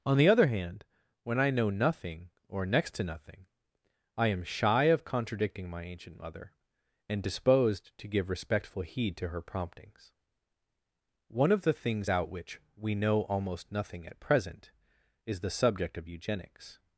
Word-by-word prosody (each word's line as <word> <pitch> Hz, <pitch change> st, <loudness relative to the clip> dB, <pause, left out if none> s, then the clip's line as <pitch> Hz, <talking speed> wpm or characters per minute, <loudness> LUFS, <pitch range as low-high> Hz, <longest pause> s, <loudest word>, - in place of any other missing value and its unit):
On 135 Hz, 0 st, +3 dB
the 150 Hz, +7 st, +9 dB
other 225 Hz, -2 st, +8 dB
hand, 100 Hz, -4 st, -4 dB, 0.4 s
when 120 Hz, +2 st, -1 dB
I 140 Hz, +1 st, +5 dB
know 120 Hz, -5 st, +2 dB
nothing 90 Hz, -, -2 dB, 0.2 s
or 95 Hz, -2 st, -4 dB
next 95 Hz, -, +1 dB
to -, -, -2 dB
nothing, 95 Hz, -, -11 dB, 0.7 s
I 115 Hz, 0 st, +4 dB
am 95 Hz, -4 st, -1 dB
shy 110 Hz, -, +3 dB
of 165 Hz, -1 st, +5 dB
contradicting 105 Hz, -6 st, -3 dB
my 85 Hz, 0 st, -9 dB
ancient 90 Hz, 0 st, -13 dB
mother, -, -, -13 dB, 0.5 s
and 105 Hz, 0 st, -3 dB
disposed 110 Hz, +1 st, +3 dB
to -, -, -12 dB
give 100 Hz, -3 st, -1 dB
respectful 90 Hz, -2 st, -2 dB
heed 110 Hz, -8 st, -3 dB
to 90 Hz, -, -5 dB
her 85 Hz, 0 st, -6 dB
promptings. 85 Hz, 0 st, -10 dB, 1.1 s
One 135 Hz, -, +3 dB
of 210 Hz, -2 st, +5 dB
the 160 Hz, -3 st, +3 dB
things 110 Hz, -6 st, -3 dB
out 90 Hz, -4 st, +1 dB
which 85 Hz, -1 st, -11 dB, 0.2 s
we 105 Hz, 0 st, -3 dB
know 105 Hz, +1 st, +2 dB
almost 100 Hz, -3 st, -4 dB
nothing 95 Hz, -5 st, -6 dB
at -, -, -15 dB
present -, -, 0 dB, 0.5 s
is 105 Hz, -5 st, -5 dB
the 100 Hz, -, -3 dB
subject 95 Hz, -7 st, +1 dB
of 85 Hz, -1 st, -10 dB
eugenics. 85 Hz, +2 st, -9 dB
105 Hz, 165 wpm, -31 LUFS, 90-115 Hz, 1.1 s, the